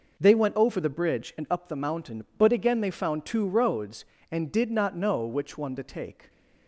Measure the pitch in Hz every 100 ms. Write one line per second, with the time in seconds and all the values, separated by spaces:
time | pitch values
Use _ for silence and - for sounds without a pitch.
0 | _ _ 196 220 214 208 233 190 151 135
1 | 170 123 - - 151 175 - 143 143 165
2 | - 110 - _ 214 226 226 240 202 -
3 | 170 151 - 226 196 202 240 120 104 110
4 | - _ _ 165 156 214 226 220 202 170
5 | 208 143 117 131 139 - 143 131 131 170
6 | 107 - - _ _ _